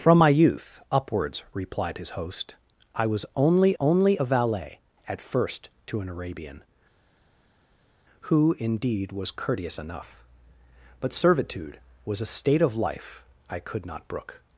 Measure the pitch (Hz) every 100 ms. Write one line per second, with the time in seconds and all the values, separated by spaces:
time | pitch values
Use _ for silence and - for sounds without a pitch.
0 | 165 170 156 143 160 73 - - _ 135
1 | 135 107 73 - - 101 92 - 87 80
2 | 90 - 85 - - - _ _ _ -
3 | 113 107 - - 147 180 190 - 143 180
4 | 196 196 127 131 120 104 76 - _ _
5 | - 101 - 127 101 - - _ - 110
6 | 92 87 90 85 76 71 _ _ _ _
7 | _ _ _ _ _ _ _ _ _ _
8 | _ _ - 156 156 - 113 110 127 107
9 | 98 98 95 - - 113 85 - 78 82
10 | - - - - - - - - - -
11 | 127 - 175 156 117 101 76 - - _
12 | - 101 - - - 156 156 110 90 -
13 | - - - _ - 90 - 110 90 78
14 | _ 82 - - _